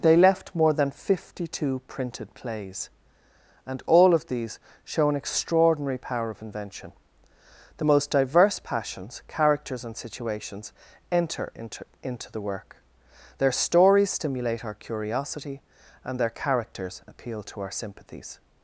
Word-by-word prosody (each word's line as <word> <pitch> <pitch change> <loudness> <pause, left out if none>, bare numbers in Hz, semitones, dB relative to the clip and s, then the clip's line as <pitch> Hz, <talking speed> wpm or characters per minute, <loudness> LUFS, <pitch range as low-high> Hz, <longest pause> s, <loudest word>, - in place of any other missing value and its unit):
They 160 0 +7
left 190 +1 +5
more 160 -1 +5
than 145 -1 +2
fifty 175 +4 -3
two 145 -5 -2
printed 125 -3 -7
plays, 105 -6 -7 0.8
and 130 0 -7
all 175 +1 +8
of 160 - -1
these 115 -3 -5 0.2
show 150 -2 +1
an 145 - +1
extraordinary 150 -2 +2
power 115 -3 -3
of 110 - -15
invention; 105 -2 -10 0.8
the - - -3
most 145 -1 +4
diverse 165 +9 +5
passions, 110 -1 -6
characters, 145 -5 +1
and 115 -1 -9
situations 110 -2 -7 0.4
enter 170 -2 0
into 115 -1 -10 0.2
into 125 -3 -7
the 110 - -6
work, 100 -8 -8 0.5
their 135 -1 +3
stories 195 +8 +6
stimulate 120 -6 -2
our 105 -1 -6
curiosity, 135 +7 -5 0.4
and 130 -1 -6
their 115 - +2
characters 115 -7 -3
appeal 115 -3 -9
to 100 +1 -10
our 95 -1 -6
sympathies. 105 -3 -9
130 Hz, 135 wpm, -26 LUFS, 110-155 Hz, 0.8 s, all